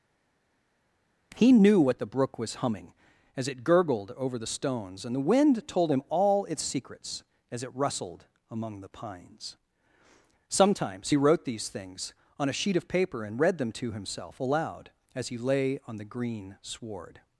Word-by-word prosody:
He 240 +4 +8
knew 205 -4 +9
what 125 -3 +3
the - - -5
brook 130 +4 -2
was 110 -3 -5
humming 100 -10 -4 0.4
as 135 +1 -4
it 130 -4 -9
gurgled 160 - +3
over 130 -1 -4
the 110 -1 -9
stones, 110 -9 -5
and 120 0 -5
the 135 - -1
wind 245 - +4
told 170 -4 +1
him 135 -1 +1
all 200 +4 +3
its 155 -3 -5
secrets - - -6 0.3
as 120 +1 -8
it 130 -1 -10
rustled 140 +1 -4 0.2
among 110 -3 -8
the 95 - -16
pines. - - -13 0.9
Sometimes 190 - +2
he 150 - +4
wrote 155 +3 +4
these 110 -7 -5
things 95 -1 -10 0.3
on 145 -1 0
a 135 - -3
sheet 200 -3 0
of 170 - -1
paper 175 -11 -1
and 105 +2 -9
read 170 +4 +3
them 125 -4 -3
to 115 +2 -7
himself 105 -3 -10
aloud - - -3 0.2
as 125 -2 -5
he 125 - -8
lay 135 +2 0
on 115 - -11
the 105 - -11
green 105 -3 -8
sward. - - -12
130 Hz, 175 wpm, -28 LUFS, 110-165 Hz, 0.9 s, knew